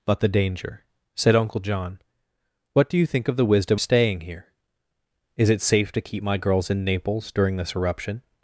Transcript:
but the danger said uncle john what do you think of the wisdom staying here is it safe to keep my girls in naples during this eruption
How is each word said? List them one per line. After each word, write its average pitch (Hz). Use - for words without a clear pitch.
but 104
the 110
danger 95
said 113
uncle 113
john 95
what 139
do 180
you 170
think 127
of 127
the 131
wisdom 101
staying 107
here 82
is 107
it 107
safe 107
to -
keep 101
my 101
girls 95
in 98
naples 101
during 95
this 87
eruption 92